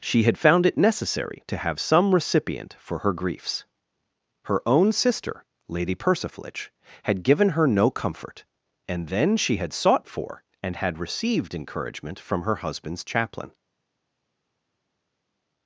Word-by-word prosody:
She 115 - +2
had 115 0 +3
found 170 +3 +6
it 180 - +3
necessary 220 +1 +1
to - - -5
have - - -3
some 180 +5 +4
recipient 180 -4 0
for - - -7
her 100 - +1
griefs. 90 0 -4 0.8
Her - - -1
own 165 - +6
sister, 245 +1 -1 0.2
Lady 85 +2 -3
Persiflage, 185 - -3 0.3
had 95 -4 -1
given 175 +10 +5
her 160 -3 +3
no 105 -6 +4
comfort, - - -7 0.4
and 85 -2 -5
then 155 - +2
she 125 - +1
had 85 -5 -5
sought - - +3
for - - -9 0.2
and 90 -2 -4
had 90 -2 -3
received 215 - -2
encouragement 75 -6 -8
from - - -3
her - - -1
husband's 85 +3 -7
chaplain. 115 -1 -3
115 Hz, 140 wpm, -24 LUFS, -, 0.8 s, found